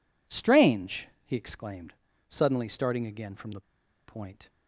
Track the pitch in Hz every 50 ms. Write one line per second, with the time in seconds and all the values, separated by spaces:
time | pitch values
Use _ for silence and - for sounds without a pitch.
0 | _ _ _ _ _ _ - - - 220 254 302 269 156 117 98 90 95 - -
1 | - - _ _ _ _ 135 117 - - - - - 104 98 90 85 82 _ _
2 | _ _ _ _ _ _ - - 156 139 131 123 117 107 - - 139 127 120 123
3 | 117 110 104 110 110 101 98 - - 113 101 98 _ _ _ _ _ _ _ _
4 | _ - - 113 104 92 101 _ - _ _ _ _